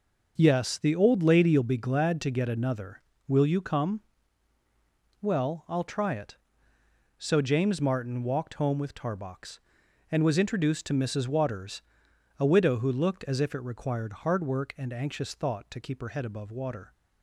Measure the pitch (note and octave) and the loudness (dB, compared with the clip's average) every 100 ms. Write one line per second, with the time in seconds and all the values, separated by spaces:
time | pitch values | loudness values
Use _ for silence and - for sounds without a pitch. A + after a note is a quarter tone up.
0 | _ _ _ - D#3+ B2+ - - D3+ E3 | _ _ _ 4 6 6 0 -2 0 4
1 | G#3+ A#3+ D#3+ E3+ E3+ D3 A#2+ B2+ B2 C3+ | 4 6 6 6 6 4 2 -2 0 0
2 | D#3+ E3 C#3+ B2 B2 A#2+ B2 A2 F#2+ - | 2 0 -2 -2 -2 -2 -2 -4 -8 -16
3 | _ _ - C3+ D3 F3+ F#3 D3 D#3+ G#3+ | _ _ 2 4 4 2 0 -2 0 -4
4 | _ _ _ _ _ _ _ _ _ _ | _ _ _ _ _ _ _ _ _ _
5 | _ _ G#3 D#3+ B2+ E3 - E3+ E3+ - | _ _ -2 0 0 -4 -6 -4 -4 -4
6 | G#3 A2 G#2 - _ _ _ _ _ _ | -2 -4 -8 -20 _ _ _ _ _ _
7 | _ _ - D#3 C3 D3 G3+ E3+ C#3 C3 | _ _ 0 0 4 2 2 2 0 0
8 | A#2+ B2 B2 C#3 D#3+ - C#3+ C#3+ C#3+ - | -2 -4 -2 -2 -4 -2 -2 0 -4 -6
9 | B2 G2+ G2 F#2 - - _ _ _ _ | -8 -6 -10 -14 -18 -20 _ _ _ _
10 | _ D#3+ D#3+ D3+ G#3 G#3 D3+ D#3 - C#3 | _ 2 4 2 0 2 0 0 -2 0
11 | C3 C#3+ B2+ D#3 D3+ G2+ F#2+ - _ _ | 0 -2 -2 0 0 -2 -10 -14 _ _
12 | _ _ _ _ C#3 F#3 F3 A#2+ C3+ B2+ | _ _ _ _ 4 6 4 2 0 0
13 | F3+ F#3 - C3 D3 C3+ B2 A#2 C3+ A#2 | -2 -2 -6 -2 -2 -4 -10 -8 -6 -4
14 | A2 G2+ D#3+ F#3 C#3+ C3 C#3 - C3 A#2+ | -6 -4 -2 0 0 -4 -4 -8 -8 -4
15 | C#3+ - C#3 - D3 G#2 - B2+ - C3 | -6 -6 -8 -4 -4 -4 -10 -14 -10 -8
16 | A#2 C#3+ A#2+ G#2 G#2 A#2 C3 G#2+ E2+ _ | -8 -6 -8 -8 -10 -8 -8 -8 -14 _
17 | _ _ | _ _